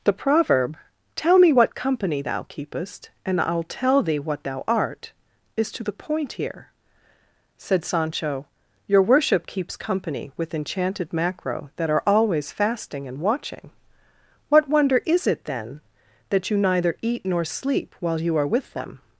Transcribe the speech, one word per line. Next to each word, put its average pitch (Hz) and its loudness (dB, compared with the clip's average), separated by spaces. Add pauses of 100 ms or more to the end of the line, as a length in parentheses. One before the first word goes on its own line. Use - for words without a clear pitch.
"The 202 2
proverb, 156 2 (380)
'Tell 359 4
me 359 8
what 240 4
company 180 -2
thou 117 -4
keepest - -10 (160)
and 185 0
I'll 170 -2
tell 262 0
thee 156 0
what 147 -6
thou 135 -6
art,' 156 -2 (440)
is 220 -2
to - -10
the 196 -4
point 302 -4
here," - -8 (880)
said 175 0
Sancho; 156 -4 (400)
"your 196 6
worship 226 2
keeps - -8
company 160 -4
with 165 -4
enchanted 180 -4
macro 165 -4
that 165 -2
are 151 2
always 202 2
fasting 202 -4
and 131 -8
watching; 196 -4 (800)
what 302 6
wonder 277 4
is 339 2
it, 185 0
then, 127 -6 (480)
that 190 0
you 208 2
neither 185 2
eat 233 -4
nor 175 0
sleep - -4
while 165 -2
you 165 0
are 147 2
with 202 -4
them? 123 -8 (200)